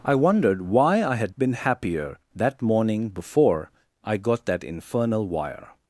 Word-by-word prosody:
I 140 - +3
wondered 145 - +3
why 130 - +4
I 165 - 0
had 105 -6 -3
been 130 -1 0
happier 95 - -3 0.2
that 135 +1 -1
morning 110 -1 +1
before 90 - +1 0.3
I 105 +1 -1
got 115 +3 -2
that 90 -1 -2
infernal 110 +6 -3
wire. 80 -5 -6
110 Hz, 155 wpm, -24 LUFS, 90-130 Hz, 0.3 s, why